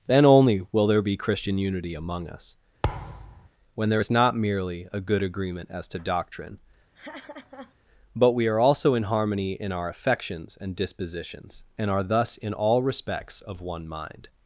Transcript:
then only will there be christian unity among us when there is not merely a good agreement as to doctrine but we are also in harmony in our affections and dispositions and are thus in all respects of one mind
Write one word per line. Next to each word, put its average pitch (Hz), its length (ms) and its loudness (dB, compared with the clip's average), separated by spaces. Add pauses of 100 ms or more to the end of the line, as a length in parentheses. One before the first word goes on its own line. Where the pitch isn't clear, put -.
then 139 180 6
only 135 360 8 (100)
will 104 160 4
there 107 140 4
be 101 160 -2
christian 101 400 -2
unity 92 360 -4
among 85 340 -6
us - 280 -16 (1200)
when 107 140 0
there 107 140 2
is 107 120 0
not 120 260 4
merely 92 560 -2
a 104 80 -4
good 98 220 0
agreement 92 500 -4
as 87 160 -8
to - 100 -10
doctrine 87 600 -4 (1600)
but 123 180 6
we 120 140 0
are 110 140 2
also 139 340 4
in 117 100 2
harmony 101 500 0
in 98 180 -6
our 87 160 -2
affections - 720 -4
and 95 160 -8
dispositions - 880 -8 (140)
and 104 120 -2
are 98 140 0
thus 113 340 0
in 104 160 -6
all 113 280 2
respects - 600 -6
of 95 180 -10
one 85 280 -8
mind 78 400 -12 (180)